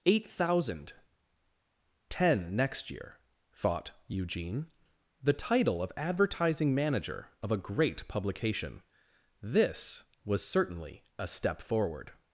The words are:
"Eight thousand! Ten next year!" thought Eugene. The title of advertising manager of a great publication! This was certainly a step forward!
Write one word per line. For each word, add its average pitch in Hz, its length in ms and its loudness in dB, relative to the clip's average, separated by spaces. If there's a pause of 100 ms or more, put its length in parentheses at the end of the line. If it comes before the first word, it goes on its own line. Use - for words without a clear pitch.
"Eight 220 240 4
thousand! 151 640 0 (1160)
Ten 101 460 2
next 135 340 0
year!" - 300 -12 (340)
thought - 380 0 (160)
Eugene. 92 640 -4 (500)
The 139 120 4
title 143 480 2
of 92 160 -4
advertising 165 760 2
manager 131 540 -2 (140)
of 113 100 -2
a 107 60 4
great 104 500 -2
publication! 98 760 -4 (600)
This 120 640 0 (180)
was 101 220 2
certainly 85 580 -2 (140)
a 95 100 -4
step - 320 -2
forward! 92 540 -2 (200)